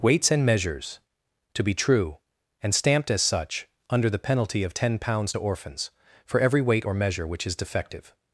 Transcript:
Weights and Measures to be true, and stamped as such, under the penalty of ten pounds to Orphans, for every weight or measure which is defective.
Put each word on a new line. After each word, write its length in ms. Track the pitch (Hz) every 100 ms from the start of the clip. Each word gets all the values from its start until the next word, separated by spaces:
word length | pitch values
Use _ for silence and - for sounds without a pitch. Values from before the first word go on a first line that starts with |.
Weights 300 | 117 160 -
and 120 | 151
Measures 540 | 131 110 87 69 - - _ _ _ _ _
to 100 | -
be 100 | 107
true, 440 | 95 - 123 82 76 _ _ _ _
and 100 | 104
stamped 380 | - 143 143 147
as 100 | 104
such, 460 | - 92 76 - - _ _
under 200 | 123 113
the 80 | 101
penalty 460 | - 131 107 107
of 100 | 92
ten 260 | - 120 113
pounds 360 | - 110 104
to 80 | -
Orphans, 520 | 101 92 - 71 - _ _ -
for 160 | - 123
every 200 | 127 143
weight 240 | 123 110
or 120 | 101
measure 320 | 98 101 90 82
which 200 | 87 95
is 80 |
defective. 600 | 87 98 95 - - - _ _